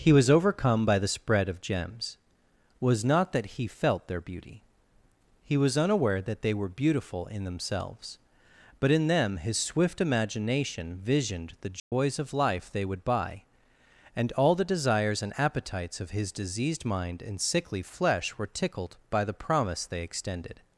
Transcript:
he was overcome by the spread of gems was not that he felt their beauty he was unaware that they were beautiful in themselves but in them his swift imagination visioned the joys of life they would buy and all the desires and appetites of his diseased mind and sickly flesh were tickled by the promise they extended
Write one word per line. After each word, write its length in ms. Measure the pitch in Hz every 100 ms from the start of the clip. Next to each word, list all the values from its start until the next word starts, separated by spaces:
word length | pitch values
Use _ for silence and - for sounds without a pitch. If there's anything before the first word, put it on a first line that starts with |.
he 120 | 160
was 180 | 143 123
overcome 520 | 156 196 - 131 113
by 140 | 110 101
the 100 | 98
spread 400 | - - 107 95
of 140 | 90
gems 560 | - 92 85 117 - - _ _ _ _ _ _
was 260 | 127 117
not 280 | 120 160 -
that 280 | 135 104 -
he 60 | 113
felt 400 | - 156 95 -
their 140 | 90
beauty 420 | 90 87 - - _ _ _ _ _ _ _ _
he 140 | - 143
was 200 | 139 135
unaware 460 | 175 208 120 95
that 180 | 92 107
they 140 | 113
were 140 | 104 98
beautiful 580 | 90 147 143 - 92 87
in 160 | 104
themselves 760 | 95 90 - 95 90 104 - - _ _ _ - - _
but 100 | 135
in 160 | 160
them 320 | 156 170 110 95
his 220 | 80 110
swift 420 | - 151 175 -
imagination 960 | 170 120 107 113 107 135 139 - 85 92
visioned 560 | 101 147 113 90 82 -
the 80 | 98
joys 480 | 92 _ 123 139 143
of 160 | 143
life 340 | 139 139 90 -
they 160 | 104
would 220 | 98 95
buy 380 | 127 120 87 82 _ _ _ _ _ _ -
and 160 | - 120
all 240 | - 143
the 100 | 180
desires 560 | 185 185 135 107 107 104
and 120 | 101 -
appetites 640 | 147 131 - 95 87 -
of 120 | 95
his 200 | 101 98
diseased 540 | - 95 101 139 160
mind 360 | 120 95 87 87
and 200 | - 98
sickly 400 | - 170 - 98
flesh 560 | - - 175 98 - -
were 100 | 104
tickled 480 | - 185 - 87 - _
by 160 | 107
the 80 | 104
promise 520 | 101 - 156 104 87
they 180 | - 87
extended 580 | 85 - - 90 82 - _